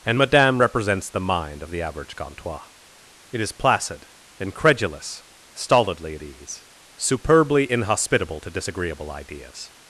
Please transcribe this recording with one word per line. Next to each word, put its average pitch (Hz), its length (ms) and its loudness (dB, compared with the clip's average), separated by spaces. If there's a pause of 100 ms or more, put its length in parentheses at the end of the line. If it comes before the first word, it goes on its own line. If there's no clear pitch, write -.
And 113 160 0
Madame 135 420 6
represents 104 520 2
the 98 100 -2
mind 82 420 -2
of 78 80 -12
the 85 120 -4
average 73 320 -8
Gantois. 76 480 -10 (720)
It 120 80 -4
is 104 120 -4
placid, - 540 0 (320)
incredulous, 98 880 -2 (280)
stolidly 85 640 0
at 76 80 -12
ease, 71 440 -16 (300)
superbly 143 760 2
inhospitable 104 720 0
to - 80 -12
disagreeable 82 600 -6
ideas. 71 600 -16 (180)